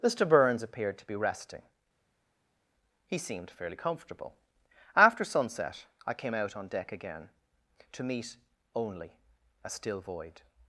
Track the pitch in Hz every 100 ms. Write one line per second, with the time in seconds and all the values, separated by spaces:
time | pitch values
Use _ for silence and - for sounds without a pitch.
0 | 240 233 185 156 131 117 113 - 104 98
1 | - 104 104 - - - - _ _ _
2 | _ _ _ _ _ _ _ _ _ _
3 | _ 185 - 95 90 - 85 90 165 165
4 | - - - _ _ _ _ - - -
5 | 220 233 202 151 120 - 82 - - _
6 | - 120 127 113 101 104 95 101 90 92
7 | 98 80 82 _ _ _ _ _ - -
8 | 127 123 113 - _ _ _ 117 110 90
9 | 85 _ _ _ _ _ 98 - 113 98
10 | 92 87 80 - _ _